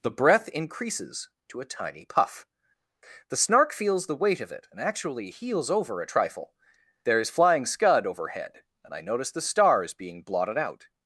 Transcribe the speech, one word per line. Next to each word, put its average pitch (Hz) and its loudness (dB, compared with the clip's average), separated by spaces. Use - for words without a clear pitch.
The 117 0
breath 165 4
increases 160 -8
to 123 -10
a 135 -10
tiny 78 -10
puff. - -2
The 131 -6
Snark 277 4
feels 196 -2
the 151 -2
weight 180 0
of 98 -10
it - -14
and 90 -16
actually 131 -6
heels 175 -4
over 127 -2
a 82 -8
trifle. - -2
There 113 4
is 113 -2
flying 165 4
scud 143 4
overhead, 85 -8
and - -16
I 78 -10
notice 117 -4
the 165 -6
stars 139 4
being 87 -12
blotted 95 -2
out. 127 -6